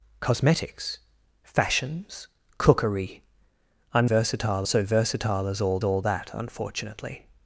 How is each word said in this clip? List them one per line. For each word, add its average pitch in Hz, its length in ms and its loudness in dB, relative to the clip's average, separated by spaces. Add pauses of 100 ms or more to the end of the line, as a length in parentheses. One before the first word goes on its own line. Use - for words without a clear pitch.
(180)
'Cosmetics? - 800 0 (440)
Fashions? - 840 -4 (300)
Cookery?' 104 640 2 (720)
'I'm 120 140 4
versatile 110 640 2
so 107 160 2
versatile 104 640 0
as 98 140 -4
all 95 220 0
all 95 180 2
that, 101 320 -4
unfortunately. 110 960 -10 (180)